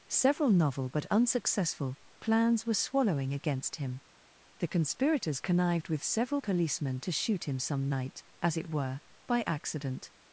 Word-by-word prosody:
Several 285 +1 +4
novel, 145 - +3
but 150 +3 -3
unsuccessful, 200 - +2 0.2
plans 225 0 +3
were 225 -1 +1
swallowing 190 - +1
against 140 -1 -2
him. 130 -3 -5 0.6
The 175 - -1
conspirators 170 - +1
connived 175 -2 +1
with 155 -3 -2
several 255 +5 +1
policemen 160 - -1
to 180 - -3
shoot 180 +3 0
him 130 -2 -2
some 135 +1 -1
night, 135 -1 -4 0.2
as 170 -2 +2
it 165 0 -5
were, 135 -2 -3 0.2
by 240 -2 +1
accident. 145 -4 -4
165 Hz, 145 wpm, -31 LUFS, 140-225 Hz, 0.6 s, Several